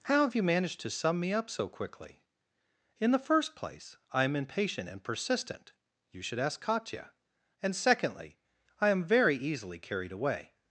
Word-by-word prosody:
"How 285 +2 +5
have 260 -4 0
you 225 - +3
managed 175 -1 +2
to - - -5
sum 165 +2 +1
me 180 +3 -1
up 225 +1 -1
so - - -3
quickly? - - -11 0.7
In 225 +1 +3
the 265 - +5
first 315 +3 +2
place - - -11
I 130 - +4
am 135 +2 +1
impatient 140 - -2
and 95 +1 -14
persistent 245 - -3 0.4
you 90 - -16
should 120 +6 -4
ask 145 +3 -1
Katya; 225 0 -3 0.5
and 195 -1 -1
secondly 245 +5 +2 0.4
I 210 -1 +5
am 185 -3 +2
very 225 - +6
easily 125 - -5
carried 90 +2 -6
away." 95 - -3
185 Hz, 175 wpm, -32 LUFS, -, 0.7 s, very